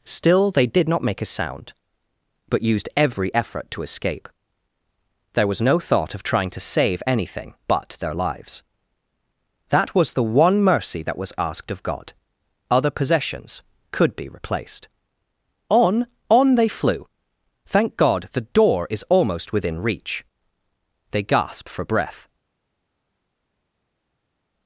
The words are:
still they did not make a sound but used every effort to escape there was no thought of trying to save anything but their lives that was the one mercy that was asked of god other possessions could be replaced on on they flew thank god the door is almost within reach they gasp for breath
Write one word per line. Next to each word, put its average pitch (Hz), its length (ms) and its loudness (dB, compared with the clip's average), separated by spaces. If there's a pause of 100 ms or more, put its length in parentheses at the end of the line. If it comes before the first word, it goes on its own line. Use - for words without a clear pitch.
still 190 480 2
they 135 140 2
did 147 240 0
not 165 140 -2
make 107 180 -4
a 110 100 -2
sound 69 420 -6 (760)
but - 120 0
used 110 360 0
every 120 360 0
effort - 380 -4
to - 120 -8
escape - 440 -6 (1040)
there 107 140 2
was 101 140 -2
no 135 180 2
thought 98 360 0
of 101 80 -12
trying 95 280 0
to - 80 -10
save 107 480 0
anything - 460 -4 (140)
but - 320 -2
their 78 140 -4
lives 82 520 -6 (1040)
that - 240 0
was 170 200 2
the 127 100 0
one 165 400 4
mercy 127 400 0
that - 140 -6
was 92 200 -6
asked 82 320 -6
of 92 140 -8
god - 300 -8 (560)
other 131 200 2
possessions - 720 -4 (300)
could 156 240 2
be 69 120 -10
replaced - 600 -8 (800)
on 220 400 4 (220)
on 262 260 6
they 226 120 4
flew 95 380 -2 (640)
thank 220 280 0
god 98 360 2
the 123 100 -4
door 113 480 2
is 107 200 -4
almost 120 420 2
within 87 280 -2
reach 95 440 -6 (880)
they 104 100 -2
gasp - 460 -2
for - 160 -8
breath - 460 -4 (2250)